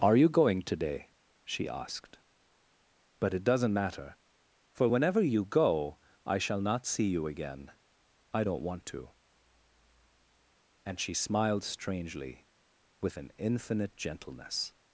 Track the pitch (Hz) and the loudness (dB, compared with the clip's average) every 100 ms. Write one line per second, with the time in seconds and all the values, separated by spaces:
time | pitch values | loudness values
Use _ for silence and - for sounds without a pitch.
0 | 101 117 160 160 139 92 - 82 78 71 | 8 8 8 6 4 2 -2 -2 -2 -4
1 | - _ _ _ - - 67 62 - - | -10 _ _ _ -10 -6 -4 -6 -8 -10
2 | - - _ _ _ _ _ _ _ _ | -12 -20 _ _ _ _ _ _ _ _
3 | _ _ 101 92 101 127 120 104 98 - | _ _ -2 0 2 2 2 0 -2 -6
4 | 71 - _ _ _ _ _ - 123 123 | -14 -18 _ _ _ _ _ 0 2 4
5 | 156 196 170 110 101 156 139 80 73 - | 2 2 2 2 2 4 6 4 0 -8
6 | _ _ - 98 - 101 101 123 - - | _ _ -4 -2 0 -2 -2 -2 -2 -2
7 | 104 85 78 76 73 67 69 - _ _ | 0 0 -2 -6 -10 -10 -16 -20 _ _
8 | _ _ _ 110 104 80 80 90 - 69 | _ _ _ -2 -2 -2 -4 -8 -10 -12
9 | 62 _ _ _ _ _ _ _ _ _ | -14 _ _ _ _ _ _ _ _ _
10 | _ _ _ _ _ _ _ _ 101 92 | _ _ _ _ _ _ _ _ -12 -8
11 | - 87 - 107 110 101 - - - 92 | -6 -4 0 2 2 0 -2 -8 -6 -4
12 | 85 78 67 62 _ _ _ _ _ _ | -6 -8 -10 -12 _ _ _ _ _ _
13 | 95 - 69 - 104 120 - 107 101 - | -4 -4 -16 -4 -2 -2 -2 -2 -2 -4
14 | 82 80 - 64 - - - _ _ | -8 -8 -12 -14 -8 -8 -8 _ _